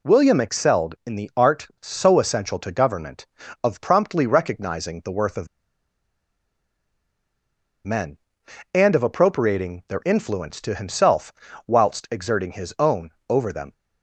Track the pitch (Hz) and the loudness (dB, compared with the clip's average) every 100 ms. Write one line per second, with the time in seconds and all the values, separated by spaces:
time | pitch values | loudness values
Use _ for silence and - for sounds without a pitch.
0 | 131 233 277 175 113 - 156 101 82 - | 4 4 6 4 0 0 2 2 0 -8
1 | - 104 104 - 127 156 - _ - - | -10 -8 -6 2 2 2 -8 _ -14 2
2 | 190 180 - 113 104 92 101 85 131 95 | 4 4 2 -4 -4 -8 -6 0 0 -2
3 | 73 69 - _ - - 120 98 - 190 | -10 -16 -20 _ -20 -6 -6 -6 2 2
4 | 214 170 123 143 160 117 95 82 82 85 | 2 -2 2 2 0 -6 -6 -6 -8 -10
5 | 98 95 104 - 82 _ _ _ _ _ | -8 -4 -4 -4 -12 _ _ _ _ _
6 | _ _ _ _ _ _ _ _ _ _ | _ _ _ _ _ _ _ _ _ _
7 | _ _ _ _ _ _ _ _ 98 110 | _ _ _ _ _ _ _ _ -6 -6
8 | 82 73 _ _ _ - - 180 202 156 | -6 -12 _ _ _ -20 -4 2 2 2
9 | 117 - 185 185 113 98 90 87 _ 98 | 0 2 2 2 0 0 -4 -10 _ -6
10 | 175 214 - 98 76 - - 101 95 - | -2 -2 -2 -6 -6 -10 -8 -8 -8 2
11 | 185 85 - _ - - - 117 101 - | 2 2 -4 _ -20 -20 0 2 2 0
12 | - 110 104 107 92 87 90 - 151 104 | -10 -8 -2 -2 -2 -8 -10 -2 0 0
13 | 82 _ - 127 110 80 69 _ _ _ | -6 _ -2 -2 -2 -8 -12 _ _ _